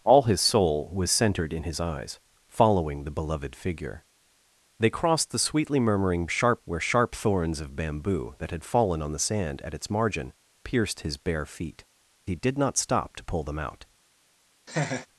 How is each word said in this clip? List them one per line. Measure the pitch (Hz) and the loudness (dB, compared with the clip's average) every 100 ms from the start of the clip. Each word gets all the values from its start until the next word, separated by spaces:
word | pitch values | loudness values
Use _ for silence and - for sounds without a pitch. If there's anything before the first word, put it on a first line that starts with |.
All | 107 139 | 8 6
his | 117 92 | 8 2
soul | - 110 87 76 73 | 4 4 4 2 -2
was | 92 90 | -2 0
centered | - 110 92 78 | 4 2 2 -2
in | 80 | -4
his | 82 76 | -6 -4
eyes, | 85 71 - - _ _ _ | -4 -4 -10 -14 _ _ _
following | - 113 98 76 71 | 4 6 6 2 -4
the | 73 | -6
beloved | 73 78 78 69 | -6 -4 -4 -6
figure. | - 95 78 71 50 _ _ _ _ _ _ _ _ | -6 -6 -6 -8 -12 _ _ _ _ _ _ _ _
They | 110 | 0
crossed | - 170 160 - | 2 2 2 0
the | 117 | -2
sweetly | - 151 151 143 | 0 0 0 2
murmuring | 117 101 95 87 85 | 4 4 2 2 0
sharp | - 120 117 | 2 2 0
where | - 82 | -4 -4
sharp | - 123 117 | 0 2 2
thorns | - 113 95 82 76 | 0 0 2 0 -2
of | 73 71 | -6 -6
bamboo | 80 76 98 87 58 - | -4 -4 -2 -2 -4 -8
that | 82 | -8
had | 82 | -8
fallen | - 120 104 80 | -2 2 2 0
on | 76 | -4
the | 76 | -4
sand | - 107 82 67 | -2 -2 -2 -6
at | 78 | -10
its | 76 - | -10 -4
margin | 104 113 82 65 - _ _ | 0 0 -2 -8 -14 _ _
pierced | - 127 104 - | -4 0 0 -4
his | 80 73 | -8 -6
bare | - 80 73 | -4 -4 -6
feet, | - 82 - _ _ _ _ - | -8 -10 -10 _ _ _ _ -8
he | |
did | 85 127 135 | -2 -2 0
not | 135 - | 0 0
stop | - 117 65 | 0 0 -2
to | - | -12
pull | - 85 | -6 -6
them | 76 73 | -4 -6
out. | 67 - - _ _ _ _ _ _ _ - 165 139 127 - | -6 -10 -20 _ _ _ _ _ _ _ -6 -4 -4 -6 -8